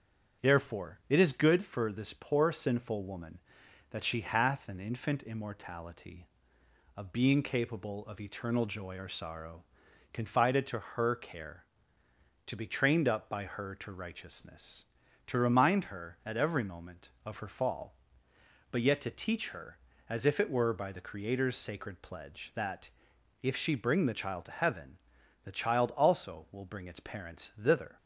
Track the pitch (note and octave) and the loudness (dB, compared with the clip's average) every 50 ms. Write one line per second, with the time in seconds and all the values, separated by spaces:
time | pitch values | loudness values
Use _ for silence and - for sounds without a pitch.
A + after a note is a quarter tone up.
0 | _ _ _ _ _ _ _ _ - C3 C#3 C#3 - - B2 G2+ F2 D#2 F#2 - | _ _ _ _ _ _ _ _ 6 6 6 6 4 0 -6 -6 -6 -8 -14 -18
1 | _ _ C#3 D#3+ F#3 D#3 B2+ - D3 D#3 E3+ F3+ G3+ - - B2+ A#2 A2 G2+ G#2 | _ _ 4 6 6 4 4 6 6 8 8 6 2 -4 -4 -2 -2 -2 -2 -4
2 | G#2 - - - - - D3 C#3+ D3+ E3+ D#3 - - C#3 A#2+ A#2 - - A2+ G#2 | -8 -8 -10 -10 -4 0 2 4 4 2 2 0 0 0 0 0 -2 -4 -4 -4
3 | F#2+ F#2 G2 F2+ E2 D#2+ E2+ E2+ _ _ - - - - - - _ _ - A2 | -4 -6 -8 -8 -10 -12 -14 -18 _ _ -20 -20 -20 -20 -20 -20 _ _ -10 -4
4 | - - - A#2 G#2 - - A2+ A#2+ C3 C#3 - - - G2+ F#2 F#2+ G#2+ B2 - | -2 -2 -2 -2 -2 0 2 4 4 4 2 -2 -8 -10 -10 -8 -6 -6 -6 -4
5 | - D3+ C#3+ C3+ - A2 A2+ A2 G#2 G#2 G2+ - - - F2 E2+ E2+ E2+ E2+ - | -2 -2 -2 -2 -4 -8 -8 -6 -6 -8 -10 -10 -12 -10 -10 -10 -10 -12 -14 -14
6 | - F2+ F2 F2 F2 _ _ _ _ _ _ _ _ _ _ _ _ _ _ - | -16 -16 -16 -16 -20 _ _ _ _ _ _ _ _ _ _ _ _ _ _ -12
7 | G2+ F#2 - A#2+ B2+ C3+ C#3 C#3+ C#3 - - B2 A#2 - A#2 G#2 G2+ G#2 G2+ G#2 | -12 -4 2 4 6 6 6 6 4 2 0 0 0 -2 -6 -8 -6 -6 -8 -8
8 | G#2 A2 G#2 - G#2 G2 - - - A#2 A#2+ A#2+ A#2 G#2 G2+ G#2+ G2 F#2 F#2 F#2 | -8 -12 -12 -12 -10 -12 -10 -6 -2 0 2 2 2 0 -4 -8 -8 -8 -8 -10
9 | F#2+ F2+ - - F2 E2 E2 D#2+ D#2+ E2 E2 E2 - _ _ _ _ _ _ _ | -8 -8 -8 -8 -8 -8 -8 -8 -10 -10 -12 -14 -18 _ _ _ _ _ _ _
10 | _ _ - - A2 - - B2+ A#2 B2+ B2+ C#3 C3 - - A2 - - - - | _ _ -6 -6 -6 2 4 6 6 6 4 2 0 0 -6 -6 -6 -6 -2 0
11 | A#2 A#2+ A#2+ - - - - E2+ D#2+ D#2 D#2 F2 _ _ _ _ _ _ _ _ | 0 0 0 -2 -8 -16 -14 -12 -12 -12 -14 -16 _ _ _ _ _ _ _ _
12 | _ _ _ _ _ _ _ _ _ - - G2+ A2+ G2+ - - C3+ C3+ D3+ E3+ | _ _ _ _ _ _ _ _ _ -10 -8 -8 -6 -6 0 2 4 6 6 6
13 | D3+ B2 A2 G#2+ - _ G#2+ G2+ G2+ F#2 - - G2+ G2 F#2+ _ - G#2+ F#2+ F2+ | 4 4 2 2 -2 _ -4 -4 -4 -6 -6 -8 -8 -8 -8 _ -12 -12 -10 -10
14 | F2+ F2 E2 - - E2+ - - - - - - - - - - - _ _ _ | -10 -10 -12 -14 -14 -12 -14 -14 -14 -16 -18 -16 -16 -16 -16 -16 -20 _ _ _
15 | _ _ _ _ _ - - B2 B2 A#2+ A#2+ B2+ C3 D#3+ G3 G3+ - - G2+ F2+ | _ _ _ _ _ -2 2 4 4 6 8 8 8 8 6 2 0 -2 -10 -12
16 | E2+ E2+ E2+ _ _ A2 A2 A2+ C#3 E3 E3+ C#3 G#2+ F#2+ F2 E2+ F2 F2 F2 F2+ | -12 -14 -14 _ _ -6 0 0 0 2 2 0 -2 -2 -6 -10 -12 -14 -16 -18
17 | - - _ _ _ G#2+ G#2 - A2 F#2+ - - C3 B2 E2+ C#2+ D2 - _ _ | -20 -20 _ _ _ -10 -8 -8 -10 -12 -4 -2 -2 -2 -2 -4 -10 -12 _ _
18 | _ _ _ _ _ _ _ _ _ _ _ _ _ _ - B2 A#2 C3+ C#3+ - | _ _ _ _ _ _ _ _ _ _ _ _ _ _ -2 2 4 4 4 4
19 | - A#2+ - - - - A3+ A3 - - - G2 D#2 - - _ - _ _ _ | 0 -6 -6 -4 0 0 0 0 -2 -8 -8 -12 -14 -14 -18 _ -20 _ _ _
20 | _ - A2+ A2+ G2+ C#3+ C#3+ - F#3+ C3 B2+ B2 A#2 A#2 A2+ G2+ G2+ G2 F#2+ F2+ | _ -6 -4 2 2 2 4 4 0 2 4 2 2 2 2 -2 -4 -6 -6 -10
21 | - - - G2+ G2+ A2+ B2+ B2+ C3 B2+ B2 - - - G#2 G2 - G2+ F#2 _ | -12 -10 -10 -6 -2 -2 0 2 0 0 0 -4 -6 -6 -8 -8 -8 -10 -12 _
22 | - - F#2 E2 D2+ C#2+ D2 - - - _ A2+ G#2+ G2 F2+ - - - _ _ | -14 -14 -12 -12 -12 -12 -14 -14 -16 -10 _ -4 -2 -2 -4 -8 -12 -20 _ _
23 | _ _ _ _ _ _ _ _ - B2+ B2+ - - - D3+ A#2 - A#2 D3 G3 | _ _ _ _ _ _ _ _ -4 -2 -2 0 0 0 0 0 2 2 4 4
24 | F3 B2 G#2 - - G2 F#2+ F2 - - - - E3 E3+ A2 F2 C#2 C2 D#2 - | 4 2 0 -2 -4 -4 -6 -6 -8 -10 -4 0 0 0 0 -2 -12 -16 -20 -20
25 | _ _ _ _ _ _ _ _ _ G2 - - - A2+ A#2 B2 B2 A2+ - - | _ _ _ _ _ _ _ _ _ -10 -8 -4 0 2 4 4 4 2 4 6
26 | C#3+ E3+ F3+ - - - E2 D#2+ - _ - G2 G2 F#2 G#2+ G2 F#2 F2+ F2+ - | 6 6 6 4 -2 -12 -12 -14 -14 _ -12 -12 -10 -8 -8 -10 -10 -10 -12 -12
27 | _ - - G#2+ F2+ E2+ E2 - - - _ G#2 G#2 C3 E3 C3 - - - _ | _ -10 -10 -8 -10 -10 -10 -12 -12 -14 _ 0 4 4 4 4 2 -12 -16 _
28 | _ | _